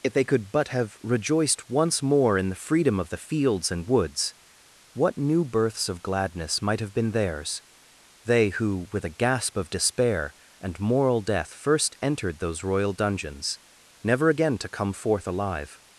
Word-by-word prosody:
If 135 Hz, -, 0 dB
they 135 Hz, -, +4 dB
could 120 Hz, -8 st, 0 dB
but 150 Hz, -1 st, +1 dB
have 120 Hz, -6 st, -3 dB
rejoiced 130 Hz, +7 st, +2 dB
once 155 Hz, +3 st, +2 dB
more 135 Hz, -7 st, +4 dB
in 95 Hz, 0 st, 0 dB
the 95 Hz, -, -7 dB
freedom 155 Hz, -, +2 dB
of 90 Hz, -2 st, -4 dB
the 90 Hz, -, -6 dB
fields 135 Hz, -, 0 dB
and 85 Hz, -2 st, -6 dB
woods, -, -, +1 dB, 0.6 s
what -, -, +1 dB
new 155 Hz, +5 st, +2 dB
births 110 Hz, -3 st, 0 dB
of 90 Hz, -3 st, -7 dB
gladness 95 Hz, -4 st, -2 dB
might 105 Hz, +2 st, 0 dB
have 105 Hz, -3 st, -7 dB
been 115 Hz, -2 st, 0 dB
theirs, 95 Hz, -10 st, -2 dB, 0.6 s
they 115 Hz, -2 st, +5 dB
who 95 Hz, -3 st, -3 dB
with 105 Hz, -2 st, -4 dB
a 80 Hz, -2 st, -7 dB
gasp 120 Hz, 0 st, +1 dB
of 95 Hz, -6 st, -4 dB
despair 95 Hz, -, +1 dB, 0.3 s
and 90 Hz, -1 st, -8 dB
moral 125 Hz, +3 st, +3 dB
death 95 Hz, -6 st, -2 dB
first 150 Hz, +1 st, +1 dB
entered 120 Hz, -, -2 dB
those 85 Hz, -1 st, -5 dB
royal 100 Hz, +1 st, 0 dB
dungeons, 90 Hz, -8 st, -2 dB, 0.4 s
never 125 Hz, +9 st, +4 dB
again 155 Hz, -4 st, +2 dB
to -, -, -7 dB
come 100 Hz, -1 st, -4 dB
forth 105 Hz, -1 st, -1 dB
alive! 90 Hz, -5 st, -5 dB
105 Hz, 175 wpm, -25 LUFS, 95-130 Hz, 0.6 s, they